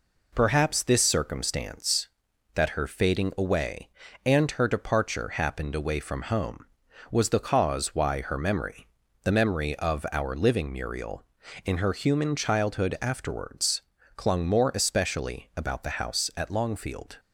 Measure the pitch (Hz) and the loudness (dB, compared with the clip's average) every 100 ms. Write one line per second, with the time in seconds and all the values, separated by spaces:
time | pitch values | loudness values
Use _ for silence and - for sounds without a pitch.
0 | _ _ _ - 113 143 151 - - 123 | _ _ _ 2 4 6 4 0 4 4
1 | - 82 73 67 64 - - - - - | 4 2 0 -4 -4 -4 -6 -6 -2 -2
2 | - _ _ _ _ - 78 - 71 - | -2 _ _ _ _ 0 0 0 -6 0
3 | 92 92 95 - 95 90 65 - - _ | 2 2 0 -2 0 0 0 -6 -16 _
4 | - - 127 139 151 - 120 107 - 110 | -20 -4 4 4 4 0 0 0 2 2
5 | 107 - 57 - 73 - 76 76 76 76 | 2 -4 -4 -2 -2 -2 -4 -2 -2 -2
6 | - 67 - 113 58 - - _ _ - | -4 -6 -2 -2 -2 -8 -20 _ _ -20
7 | - 117 110 113 - 135 82 69 - 80 | -2 0 4 2 2 2 4 0 -2 0
8 | 73 69 - 69 85 101 52 - - _ | 0 0 -4 -4 0 -2 -4 -10 -20 _
9 | _ _ - 107 110 85 76 71 85 76 | _ _ 2 4 4 2 -2 0 0 0
10 | - 73 67 67 110 110 73 65 60 64 | -2 -2 -4 2 2 2 -2 -6 -6 -6
11 | 57 50 _ _ - - - 87 98 90 | -8 -10 _ _ -20 -10 -4 0 0 0
12 | 139 147 151 147 - 107 104 104 92 - | 0 2 0 -2 0 2 0 0 -2 0
13 | - - - 58 50 - - - _ _ | -4 -4 -6 -6 -10 -4 -2 -2 _ _
14 | _ - 110 90 85 107 127 101 - 104 | _ -4 0 2 4 4 4 2 0 0
15 | 92 - 64 64 - - 67 65 73 - | 0 -2 -6 -8 -10 -8 -6 -6 -6 -6
16 | 60 - - - 82 104 117 104 - 50 | -4 -4 -4 -6 -4 -2 -2 -4 -6 -10
17 | - - _ | -12 -20 _